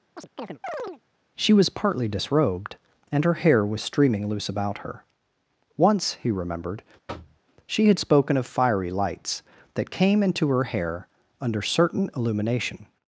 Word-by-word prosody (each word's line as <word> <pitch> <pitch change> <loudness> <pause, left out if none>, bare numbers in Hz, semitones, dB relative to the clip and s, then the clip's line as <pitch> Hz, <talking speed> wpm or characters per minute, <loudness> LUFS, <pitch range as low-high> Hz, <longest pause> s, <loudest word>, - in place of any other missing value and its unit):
She 215 - +3
was 195 -5 +7
partly 180 - -2
disrobed, 105 -1 -1 0.3
and 145 +1 +1
her 170 - +4
hair 155 - +4
was 110 +1 -4
streaming 115 -8 +1
loose 105 -1 -4
about 100 0 -4
her. - - -12 0.7
Once, 185 +3 +3
he 120 - 0
remembered, 90 +1 -6 0.8
she 215 -1 +3
had 200 - +6
spoken 145 -1 +3
of 130 -1 -1
fiery 105 -8 0
lights 95 -2 -4 0.3
that - - -4
came 200 +3 +3
into 175 -5 +1
her 130 0 +2
hair 85 -4 -5 0.3
under 115 -5 -2
certain 175 - +1
illumination. 115 -1 -2
120 Hz, 135 wpm, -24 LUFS, 100-165 Hz, 0.8 s, was